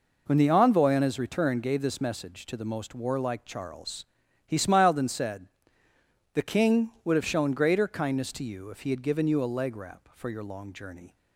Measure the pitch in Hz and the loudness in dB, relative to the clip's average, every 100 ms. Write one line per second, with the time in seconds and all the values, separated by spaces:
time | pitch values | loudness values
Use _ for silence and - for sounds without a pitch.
0 | _ _ - 143 143 170 254 190 139 139 | _ _ 2 4 6 6 6 6 4 4
1 | 139 127 120 - 151 120 123 139 135 - | 2 -2 -4 0 0 0 -2 -2 -2 -2
2 | 127 110 90 90 - 117 110 113 104 123 | -4 -4 -12 -16 -12 -8 -6 -6 -8 -8
3 | 120 135 127 120 - 113 90 78 - - | -4 -2 -2 -6 -10 -12 -12 -12 -14 -14
4 | - _ _ _ _ 160 - 190 185 147 | -18 _ _ _ _ -2 4 6 6 4
5 | 127 - 120 101 90 _ _ _ _ _ | -2 -2 -6 -6 -16 _ _ _ _ _
6 | _ _ _ - - 202 226 226 226 _ | _ _ _ -6 0 2 4 4 0 _
7 | 170 160 - 165 143 131 151 185 208 - | 0 0 2 0 0 2 2 2 0 -2
8 | 143 135 127 - 127 95 98 - 143 131 | -2 -2 -4 -8 -10 -10 -12 -8 -4 -2
9 | 131 147 156 151 123 123 135 110 90 87 | -2 0 2 2 0 -2 -4 -6 -14 -16
10 | _ _ 123 110 104 98 101 92 98 87 | _ _ -10 -8 -10 -10 -12 -12 -14 -14
11 | 85 _ _ | -18 _ _